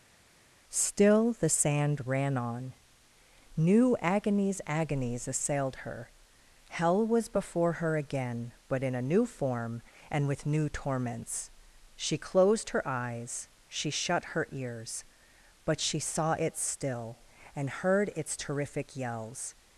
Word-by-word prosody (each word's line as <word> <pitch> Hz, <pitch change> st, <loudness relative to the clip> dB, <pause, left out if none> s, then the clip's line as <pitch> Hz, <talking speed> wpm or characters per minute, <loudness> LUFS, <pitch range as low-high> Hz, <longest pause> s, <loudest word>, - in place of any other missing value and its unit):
Still 215 Hz, +3 st, +6 dB
the 165 Hz, -8 st, +1 dB
sand 145 Hz, -3 st, +3 dB
ran 135 Hz, 0 st, 0 dB
on. 120 Hz, +1 st, -5 dB, 0.8 s
New 220 Hz, +10 st, +6 dB
agonies 200 Hz, +2 st, +2 dB
agonies 140 Hz, -5 st, -2 dB
assailed 135 Hz, 0 st, 0 dB
her. -, -, -11 dB, 0.6 s
Hell 175 Hz, +6 st, +3 dB
was 230 Hz, 0 st, +2 dB
before 170 Hz, -5 st, 0 dB
her 160 Hz, 0 st, 0 dB
again, 125 Hz, -5 st, -4 dB, 0.2 s
but 135 Hz, 0 st, -1 dB
in 130 Hz, -1 st, -1 dB
a 125 Hz, -, -2 dB
new 185 Hz, -, +4 dB
form, 120 Hz, -, -4 dB, 0.3 s
and 150 Hz, -2 st, +1 dB
with 140 Hz, +1 st, -3 dB
new 150 Hz, 0 st, +1 dB
torments. 125 Hz, -5 st, -4 dB, 0.5 s
She 155 Hz, -, -1 dB
closed 190 Hz, +6 st, +4 dB
her -, -, -1 dB
eyes. 120 Hz, -1 st, -4 dB, 0.2 s
She 155 Hz, -, -2 dB
shut 175 Hz, +5 st, +1 dB
her 160 Hz, -3 st, -2 dB
ears. 120 Hz, -4 st, -7 dB, 0.6 s
But 155 Hz, -1 st, +1 dB
she 160 Hz, 0 st, +1 dB
saw 160 Hz, +3 st, 0 dB
it 160 Hz, -1 st, -2 dB
still, 120 Hz, -4 st, -3 dB, 0.4 s
and 140 Hz, -2 st, -4 dB
heard 190 Hz, -, +2 dB
its 155 Hz, -, -3 dB
terrific 145 Hz, -1 st, -5 dB
yells. 115 Hz, -1 st, -6 dB
145 Hz, 125 wpm, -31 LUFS, 125-170 Hz, 0.8 s, Still